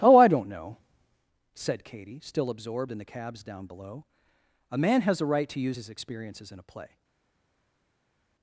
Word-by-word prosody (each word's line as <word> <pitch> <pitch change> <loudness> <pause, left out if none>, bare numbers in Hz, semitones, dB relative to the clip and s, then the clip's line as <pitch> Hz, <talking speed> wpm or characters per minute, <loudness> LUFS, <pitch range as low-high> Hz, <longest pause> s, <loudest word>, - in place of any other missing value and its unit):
"Oh, 255 +3 +12
I 250 -1 +12
don't 130 - +1
know," 100 - -13 0.8
said - - -5
Katie, 105 +4 -16
still 150 -5 -4
absorbed 120 +2 -7
in 115 - -9
the 105 - -12
cabs 115 0 -12
down 100 -3 -13
below; 100 - -15 0.7
"a 125 - -5
man 230 - +4
has 200 -6 +1
a 155 - -1
right 145 0 0
to 140 - -7
use 130 -1 -3
his 120 -3 -12
experiences 110 -2 -12
in 95 - -17
a - - -19
play." - - -18
120 Hz, 180 wpm, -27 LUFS, 105-145 Hz, 0.8 s, Oh